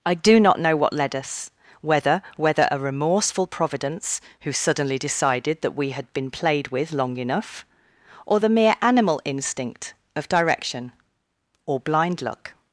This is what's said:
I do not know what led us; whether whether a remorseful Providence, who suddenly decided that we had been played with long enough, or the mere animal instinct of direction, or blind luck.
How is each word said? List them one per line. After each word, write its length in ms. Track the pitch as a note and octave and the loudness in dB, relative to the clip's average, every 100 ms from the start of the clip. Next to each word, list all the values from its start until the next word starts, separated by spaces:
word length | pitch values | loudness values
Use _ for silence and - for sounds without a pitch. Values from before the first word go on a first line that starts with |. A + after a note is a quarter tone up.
I 120 | - | -2
do 240 | F3 G#3+ A3 | 2 6 8
not 200 | G3+ - | 8 4
know 160 | E3 | 2
what 220 | D#3 - D3+ | 2 0 0
led 180 | C#3 | -4
us; 360 | C3+ - - - _ _ _ | -4 -8 -12 -14 _ _ _
whether 420 | D#3 D3+ C#3+ F3 - | 0 2 2 0 -2
whether 320 | - D#3 D#3 D3 | -2 0 2 2
a 80 | C#3 | 0
remorseful 680 | C#3 C#3 D#3 F#3+ - - | -4 -2 0 0 0 -2
Providence, 760 | F#3 - D#3+ C#3 C#3 E3 - - - _ | -4 -2 -4 -2 -6 -6 -8 -8 -10 _
who 120 | D3+ | -8
suddenly 460 | C3+ - D#3 C#3 C3+ | -2 -2 0 -2 -2
decided 640 | D3 - C#3+ B2+ D3 D#3+ | -4 0 0 0 -2 -2
that 160 | C3+ C#3+ | -4 -4
we 140 | C#3 | -4
had 240 | C3 - | -6 -8
been 160 | C#3+ C3 | -8 -8
played 400 | - E3 D3+ C3+ | -2 0 0 -2
with 240 | C3 D#3 | -6 -4
long 240 | D3 B2+ B2 | -4 -4 -4
enough, 480 | B2 C3 - - - _ _ _ _ - - | -4 -4 -4 -16 -20 _ _ _ _ -20 -2
or 140 | G#3 | 2
the 160 | A3 | 4
mere 220 | A3+ A3 - | 4 4 4
animal 400 | A#3 B3 G3+ D3+ | 4 4 2 0
instinct 720 | - C#3 - - A#2+ - - - _ | -2 -4 -6 -6 -8 -10 -18 -18 _
of 140 | D3+ - | -8 0
direction, 640 | F3 E3+ C3+ - B2+ B2 _ _ _ _ _ _ _ - | 2 2 0 -4 -8 -12 _ _ _ _ _ _ _ -6
or 140 | C3+ | -4
blind 420 | D#3 D#3 E3+ F3 | 0 0 0 -2
luck. 300 | A#2+ - - _ _ | -6 -8 -18 _ _